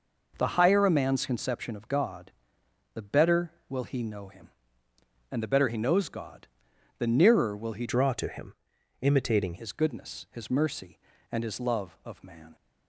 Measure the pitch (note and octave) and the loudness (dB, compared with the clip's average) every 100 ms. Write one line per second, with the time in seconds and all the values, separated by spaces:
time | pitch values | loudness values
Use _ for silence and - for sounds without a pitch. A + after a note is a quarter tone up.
0 | _ _ _ - C3 - F3+ G3+ G3+ D#3 | _ _ _ -4 0 4 4 6 4 4
1 | C3+ C3+ - B2 - A#2+ - G#2 - C#3+ | 2 0 -2 -4 -4 -6 -6 -10 -4 -2
2 | A#2 F2+ F2 _ _ _ _ _ _ - | -2 -8 -16 _ _ _ _ _ _ -14
3 | G2+ C#3+ E3 E3+ F3 _ _ C3 A#2 B2+ | 0 4 4 4 0 _ _ -6 -4 -6
4 | A2+ G#2 F#2+ F2+ E2 _ _ _ _ _ | -6 -10 -14 -18 -20 _ _ _ _ _
5 | _ _ _ B2 G#2+ C#3 B2+ A2 A#2+ F#3 | _ _ _ -6 2 2 2 0 0 0
6 | F3+ G#2 D#2+ E2+ - _ _ _ _ _ | -2 -10 -12 -16 -20 _ _ _ _ _
7 | A#2 A#2 G3 A3+ A2+ G#2 A2+ G#2 A#2+ B2 | 0 6 6 6 2 -2 -6 -6 -2 0
8 | C3+ A#2+ - - - - _ _ _ _ | 0 0 -6 -8 -14 -18 _ _ _ _
9 | C3+ C#3+ - G#2+ F#2+ E2+ A2+ - D#3 A2+ | 2 2 2 0 0 -6 -12 -2 -2 -2
10 | - - - - G2 C3 D3+ - F2 - | -12 -16 -14 -14 -2 0 0 -2 -16 -20
11 | _ _ _ A#2 A2+ - B2 A2+ F2+ - | _ _ _ -4 -4 -4 -2 0 -4 -12
12 | B2 G#2 F#2 E2 D#2+ D#2+ _ _ | -14 -14 -16 -18 -20 -20 _ _